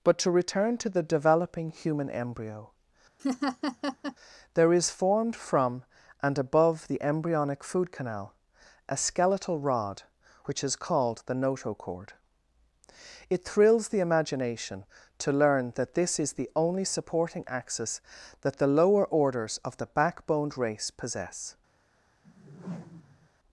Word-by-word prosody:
But 175 Hz, -, +6 dB
to 185 Hz, -, +3 dB
return 195 Hz, +6 st, +2 dB
to 230 Hz, -, -2 dB
the 180 Hz, -4 st, 0 dB
developing 160 Hz, +1 st, +2 dB
human 150 Hz, -4 st, -3 dB
embryo, 110 Hz, -3 st, -8 dB, 1.8 s
there 165 Hz, -1 st, +6 dB
is 175 Hz, -1 st, +4 dB
formed 215 Hz, +4 st, +1 dB
from 125 Hz, 0 st, 0 dB, 0.4 s
and 140 Hz, 0 st, 0 dB
above 155 Hz, +4 st, +3 dB
the 135 Hz, -, -4 dB
embryonic 145 Hz, -1 st, -1 dB
food 180 Hz, -1 st, -2 dB
canal 110 Hz, -7 st, -9 dB, 0.5 s
a 135 Hz, -, -4 dB
skeletal 180 Hz, -1 st, +1 dB
rod, 120 Hz, -8 st, -2 dB, 0.4 s
which 140 Hz, +2 st, -4 dB
is 135 Hz, -2 st, 0 dB
called 120 Hz, -3 st, -1 dB
the 125 Hz, -, -3 dB
notochord. 125 Hz, -8 st, -4 dB, 1.2 s
It 180 Hz, -1 st, -1 dB
thrills 215 Hz, +1 st, +5 dB
the 215 Hz, -, 0 dB
imagination 135 Hz, -, -1 dB, 0.3 s
to 145 Hz, -, 0 dB
learn 140 Hz, -3 st, +4 dB
that 130 Hz, -2 st, -4 dB
this 175 Hz, 0 st, +1 dB
is 150 Hz, -3 st, -1 dB
the 130 Hz, -, -6 dB
only 170 Hz, +5 st, +1 dB
supporting 165 Hz, 0 st, -2 dB
axis 120 Hz, -3 st, -4 dB, 0.4 s
that 135 Hz, -1 st, -2 dB
the 140 Hz, -, +3 dB
lower 180 Hz, +8 st, +6 dB
orders 135 Hz, -8 st, 0 dB
of 130 Hz, -1 st, -8 dB
the -, -, -7 dB
backboned 150 Hz, -2 st, 0 dB
race 115 Hz, -4 st, -3 dB
possess. -, -, -8 dB
150 Hz, 120 wpm, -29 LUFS, 130-175 Hz, 1.8 s, But